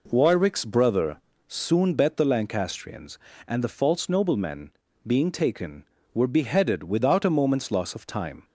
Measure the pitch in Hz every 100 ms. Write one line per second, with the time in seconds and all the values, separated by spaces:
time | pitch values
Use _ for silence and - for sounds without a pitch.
0 | - 120 151 175 196 - 113 120 123 98
1 | 78 76 _ _ _ - - 170 185 143
2 | 147 - 139 120 107 107 92 - - 73
3 | - - - - - 123 120 - 139 175
4 | - 185 190 117 85 71 76 _ _ _
5 | 110 123 175 - 151 - 82 73 _ _
6 | _ 113 127 143 123 175 160 90 85 107
7 | 127 185 196 151 139 135 - 101 87 -
8 | - 110 82 - _